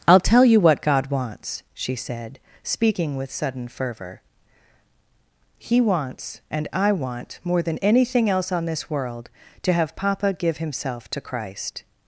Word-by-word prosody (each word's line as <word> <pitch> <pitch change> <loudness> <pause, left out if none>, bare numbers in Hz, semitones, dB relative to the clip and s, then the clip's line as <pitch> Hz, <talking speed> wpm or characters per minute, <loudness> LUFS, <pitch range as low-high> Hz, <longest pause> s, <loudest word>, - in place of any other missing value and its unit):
I'll 180 +2 +11
tell 235 +7 +6
you 230 -3 +8
what 165 -6 +6
God 135 -3 +2
wants," 130 -6 -4
she 130 - -3
said, 120 0 -8 0.2
speaking 180 -10 0
with 135 0 -6
sudden 130 -2 -4
fervor; 115 -8 -7 1.4
"He 240 +1 +2
wants, 175 - -1
and 155 -1 -3
I 200 +3 +3
want, 130 -10 -5
more 175 -1 +1
than 165 -1 -3
anything 240 +2 +4
else 185 -1 0
on 170 -2 -1
this 160 -2 -4
world, 125 -5 -5 0.3
to 180 - +3
have 160 -2 0
papa 200 0 0
give 165 -3 -2
himself 130 -8 -5
to 140 - -4
Christ. 110 -7 -7
155 Hz, 155 wpm, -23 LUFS, 130-190 Hz, 1.4 s, I'll